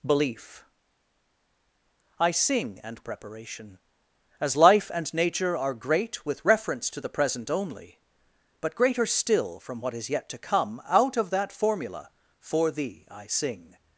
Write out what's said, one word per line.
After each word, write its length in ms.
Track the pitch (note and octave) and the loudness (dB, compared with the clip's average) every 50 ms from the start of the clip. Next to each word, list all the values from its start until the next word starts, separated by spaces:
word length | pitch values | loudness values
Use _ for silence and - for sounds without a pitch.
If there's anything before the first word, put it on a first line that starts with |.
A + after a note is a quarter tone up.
| - | 2
Belief 600 | C3+ D3 C#3+ D3+ C3 A2+ - - - - - - _ _ _ _ _ _ _ _ _ _ _ _ _ _ _ _ _ _ _ _ _ _ _ _ _ _ _ _ _ _ _ | 2 2 2 2 0 -2 -10 -16 -20 -20 -20 -20 _ _ _ _ _ _ _ _ _ _ _ _ _ _ _ _ _ _ _ _ _ _ _ _ _ _ _ _ _ _ _
I 120 | E3+ F3 | 0 2
sing, 480 | E3 - - - C#4 A#3+ D#3+ A#2 F#2+ - - | 2 0 0 2 0 0 -2 -4 -10 -10 -12
and 200 | A2+ A#2 A2 _ | -12 -12 -12 _
preparation; 760 | - G#2+ - - G#2 G#2+ A2 A2+ A2 - - A2+ G#2 F#2+ - _ _ _ _ _ _ _ _ _ _ _ _ | -10 -10 -10 -10 -14 -14 -14 -12 -14 -14 -14 -14 -18 -20 -20 _ _ _ _ _ _ _ _ _ _ _ _
As 160 | D3+ C#3+ - | -4 -2 6
Life 340 | C#3+ D#3+ F3+ G#3+ G#3 - - | 8 10 10 10 8 2 -2
and 220 | - E3+ D#3+ - - | -6 -6 -6 -4 0
Nature 420 | D#3+ E3+ F3 E3+ - F#3+ F3+ F3 | 0 0 0 0 -2 -2 -2 0
are 200 | C3+ C3 C#3 C3 | 0 -2 -2 -4
great 500 | A2+ A2+ C3 D3+ F3 A3+ A3 - - - | -4 0 0 2 2 2 -4 -8 -8 -6
with 180 | D3 C3+ - - | -6 -6 0 4
reference 460 | F3+ A3 G#3 - - C#3+ A#2+ - - | 4 4 4 4 -6 -6 -4 -6 -8
to 100 | - C#3+ | -8 -6
the 80 | - B2+ | -8 -6
present 420 | - - D3 C3 - B2+ A2+ C3+ | -2 0 0 0 0 -6 -4 -4
only, 480 | D3+ F#3+ G3+ F3 A2 G2 F2 F2+ - _ _ _ _ _ _ _ _ _ _ _ _ _ | -2 -2 -2 -6 -8 -12 -14 -18 -20 _ _ _ _ _ _ _ _ _ _ _ _ _
But 120 | - D#3+ - | -6 -6 0
greater 320 | - A#3+ C4+ B3 B3 A#3 | 2 2 2 2 0 0
still 540 | - - - - - A3 F3 A2 F2+ E2+ F#2 | 0 0 -2 2 2 2 2 2 -2 -8 -10
from 240 | - - B2+ A#2 | -10 -10 -10 -6
what 120 | A#2+ B2+ A#2+ | -6 -6 -6
is 160 | A#2 A2+ - | -6 -6 -4
yet 200 | C#3 C3+ - - | -4 -4 -4 -8
to 80 | - | -14
come, 440 | D#3 - - G#3 F#3 C#3 G#2 A3 A#3 - | -14 -4 0 0 0 2 0 -6 -12 -4
Out 320 | - E3+ G3+ B3 C4+ - | 4 6 6 6 6 2
of 140 | A#3+ G#3 F3 | -2 -2 0
that 200 | F#3 F#3+ G3+ F#3+ | -2 -2 -2 -4
formula 600 | - - G#3+ G#3+ G#3+ F#3+ C3+ G2+ F2+ D2+ D2 - _ _ _ _ _ _ | -4 -2 0 0 0 -2 -6 -8 -8 -10 -12 -14 _ _ _ _ _ _
for 320 | - - - D#3+ E3 D#3+ | -8 -2 0 2 2 2
thee 340 | C#3+ D3+ C#3+ A#2+ F#2+ A2+ - - | 0 -2 -6 -6 -8 -14 -20 -18
I 180 | G2+ G#2 G#2 | -18 -18 -10
sing. 480 | G2+ - - D#3 C3+ A2+ F2+ E2 D#2+ - _ _ _ _ | -6 -4 -2 -2 -4 -4 -8 -14 -20 -20 _ _ _ _